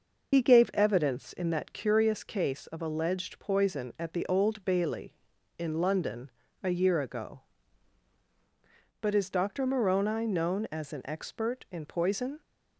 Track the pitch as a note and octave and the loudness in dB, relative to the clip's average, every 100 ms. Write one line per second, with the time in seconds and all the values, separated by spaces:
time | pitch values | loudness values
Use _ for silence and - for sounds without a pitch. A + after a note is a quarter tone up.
0 | _ _ _ C4+ C4 A#3+ A#3+ - G#3 G3 | _ _ _ 2 8 8 8 2 2 4
1 | D3 B2+ - - E3+ D#3+ - - G#3+ G#3+ | 2 -2 -8 -4 -2 -2 -6 -4 0 2
2 | A3 G#3+ - G#3 D#3 C3+ - D#3+ D#3+ D#3 | 2 -2 -6 -2 -2 -2 -8 -6 -4 -2
3 | E3 F#3 - - - G3 G3 D#3 B2+ - | -2 -2 -6 -12 -2 2 2 0 -6 -6
4 | E3 F3 - F#3+ G#3 G#3+ - F3+ E3 A2+ | -4 -4 0 2 2 0 0 0 0 -2
5 | - _ _ _ _ - E3+ D#3 F3+ G3 | -8 _ _ _ _ -6 -4 0 2 2
6 | C3+ A#2 C3+ _ _ _ F#3 F3 F#3 E3+ | 0 -6 -12 _ _ _ -4 0 2 2
7 | C3+ A#2+ G#2+ C3 _ _ _ _ _ _ | -2 -6 -8 -12 _ _ _ _ _ _
8 | _ _ _ _ _ _ _ _ _ _ | _ _ _ _ _ _ _ _ _ _
9 | G#3+ G3+ F#3 F#3 G3+ - C4 C4 G3 F#3+ | 0 0 0 -2 -2 -2 0 2 2 2
10 | G3+ A3 A3+ F3+ E3+ F#3+ A3 D#3+ D3+ D3 | 0 -2 -2 0 0 -2 -4 -6 -6 -8
11 | - D#3 - - A3+ B3+ - E3+ D3+ - | -6 -8 -8 -6 -6 -6 -10 -10 -6 -2
12 | F3 G3+ B3 D4+ _ _ _ | 0 0 -6 -8 _ _ _